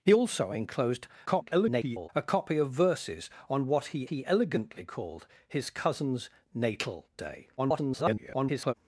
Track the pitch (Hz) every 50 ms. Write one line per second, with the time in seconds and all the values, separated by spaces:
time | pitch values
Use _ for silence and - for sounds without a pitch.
0 | _ 190 208 226 247 220 - - 127 92 104 110 110 - - - 127 120 123 123
1 | - - - - - - 190 180 135 - 160 180 214 226 123 120 113 131 117 92
2 | 85 - - 147 - - - 190 - - 160 151 147 135 127 139 180 185 160 -
3 | - - 82 82 - - - - - _ 131 139 135 131 147 143 - - - 143
4 | 127 - 160 135 - - 185 214 240 165 - 120 110 - - - 90 - - -
5 | 104 85 80 82 - _ - - _ _ - 147 123 - _ - - 170 143 -
6 | 151 135 127 123 - - _ _ _ _ - 117 120 117 104 - - - 95 78
7 | - _ _ - 87 73 65 65 - _ _ - 131 135 151 - 147 135 131 -
8 | 147 - 110 104 - - - 131 135 135 143 123 - 135 120 _ _